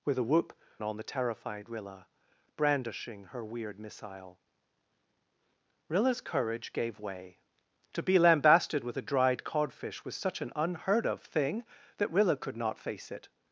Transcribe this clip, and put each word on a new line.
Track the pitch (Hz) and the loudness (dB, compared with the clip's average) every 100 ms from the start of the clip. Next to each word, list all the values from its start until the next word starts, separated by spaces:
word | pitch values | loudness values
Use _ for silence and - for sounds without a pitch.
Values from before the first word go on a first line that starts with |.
With | - 127 | 0 -2
a | |
whoop | 117 160 160 - _ _ | 2 2 2 -14 _ _
on | 107 107 | -6 -4
the | |
terrified | 110 135 123 110 120 104 101 | -6 -4 -2 -4 -8 -8 -8
Rilla, | 113 98 95 101 _ _ _ _ - | -8 -8 -14 -20 _ _ _ _ 0
brandishing | 147 143 117 - - 104 95 | 2 2 -2 -8 -10 -12 -10
her | 123 | -10
weird | 107 117 107 98 | -8 -6 -6 -8
missile. | 107 - 104 95 92 90 _ _ _ _ _ _ _ _ _ _ _ _ _ _ _ | -12 -12 -12 -12 -14 -18 _ _ _ _ _ _ _ _ _ _ _ _ _ _ _
Rilla's | 165 254 240 | 0 2 0
courage | - 156 113 113 - | -2 -2 -2 -4 -6
gave | - 117 104 | -4 -4 -4
way. | 104 92 92 _ _ _ _ _ _ | -8 -8 -12 _ _ _ _ _ _
To | - | -4
be | 151 190 | 2 6
lambasted | 170 156 151 170 - 147 | 8 8 8 8 6 -4
with | 123 131 | -2 -6
a | |
dried | 104 139 127 127 | -2 2 4 2
codfish | - 151 147 - 113 - | -2 -2 -2 -4 -10 -8
was | - - | -10 -4
such | 190 - | -6 -4
an | 123 | -6
unheard | - 170 170 - 226 139 | -2 -2 -2 2 2 2
of | 101 | -4
thing | - 156 139 214 - - - - | -2 0 0 -2 -8 -20 -20 -4
that | - | 0
Rilla | 175 208 147 | 4 4 2
could | - 113 | -2 -2
not | 113 - | -2 -2
face | 131 101 - | -6 -8 -8
it. | 101 - _ _ | -12 -12 _ _